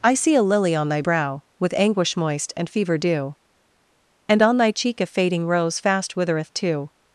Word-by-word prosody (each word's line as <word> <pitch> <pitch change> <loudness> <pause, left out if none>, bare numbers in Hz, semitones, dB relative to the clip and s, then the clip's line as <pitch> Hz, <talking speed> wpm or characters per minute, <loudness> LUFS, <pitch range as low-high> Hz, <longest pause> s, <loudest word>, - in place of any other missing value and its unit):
I 235 +3 +5
see 315 +4 +3
a 270 - +5
lily 195 -4 +2
on 150 -1 -1
thy 150 0 -1
brow, 145 -3 -1 0.2
With 180 -2 -1
anguish 195 -4 +1
moist 155 -3 -3
and 170 -1 -4
fever 180 -5 -1
dew; 150 -4 -2 0.9
And 210 +1 +5
on 225 +3 +6
thy 230 -3 +4
cheek 240 +1 -3
a 185 - 0
fading 180 -2 -1
rose 170 -1 0
Fast 195 -2 -1
withereth 165 -3 -2
too. 150 -6 -3
175 Hz, 195 wpm, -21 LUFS, 160-205 Hz, 0.9 s, on